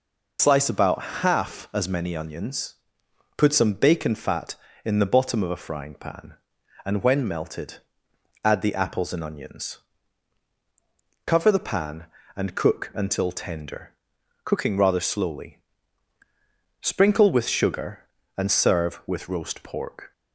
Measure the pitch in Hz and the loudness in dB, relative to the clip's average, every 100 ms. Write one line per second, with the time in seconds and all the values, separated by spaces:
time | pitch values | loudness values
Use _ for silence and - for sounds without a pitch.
0 | _ _ _ - - 139 - 101 98 - | _ _ _ 0 4 4 2 2 2 2
1 | - - 185 147 95 - - 104 90 90 | -4 -2 2 2 -2 -10 -4 -4 -2 -2
2 | 87 82 80 78 107 139 - _ _ _ | -2 -4 -6 -6 -6 -8 -10 _ _ _
3 | _ _ _ - 147 143 110 95 139 165 | _ _ _ 2 2 4 2 4 4 4
4 | 139 107 - 85 - - - _ - 104 | 0 -2 -2 -2 -4 -16 -18 _ -2 2
5 | 98 127 127 113 90 87 - 76 76 73 | 4 4 2 -2 -2 -4 -6 -8 -8 -12
6 | - - 80 80 _ _ _ - 98 101 | -12 -12 -16 -20 _ _ _ -10 -2 0
7 | 120 143 117 82 82 - 73 - _ _ | 2 2 0 -4 -6 -8 -10 -14 _ _
8 | _ _ _ _ 110 104 107 95 92 - | _ _ _ _ 0 2 0 0 -2 -2
9 | 87 87 80 76 67 - - - _ _ | -4 -4 -6 -10 -14 -12 -14 -14 _ _
10 | _ _ _ _ _ _ _ _ _ _ | _ _ _ _ _ _ _ _ _ _
11 | _ _ - 165 214 190 - 98 76 78 | _ _ 0 4 4 2 0 -4 -4 -8
12 | 85 _ _ - 98 - 135 - - - | -14 _ _ -4 -4 4 4 4 -6 -6
13 | 98 - 90 - - 80 73 - - _ | -4 -2 -2 -4 -8 -8 -8 -12 -14 _
14 | _ _ _ _ - 202 117 98 98 90 | _ _ _ _ -2 0 2 4 4 4
15 | - - 90 71 80 _ _ _ _ _ | -2 -2 -4 -4 -14 _ _ _ _ _
16 | _ _ _ _ _ _ _ _ - - | _ _ _ _ _ _ _ _ -10 2
17 | 202 202 208 127 - - 101 - 78 - | 2 6 6 6 0 0 0 0 -8 -10
18 | _ _ _ - 98 - 117 90 85 - | _ _ _ -4 -2 2 4 4 0 -4
19 | - 90 - 90 85 - - 76 67 - | -6 -6 -4 -6 -6 -12 -10 -8 -8 -12
20 | - _ _ | -20 _ _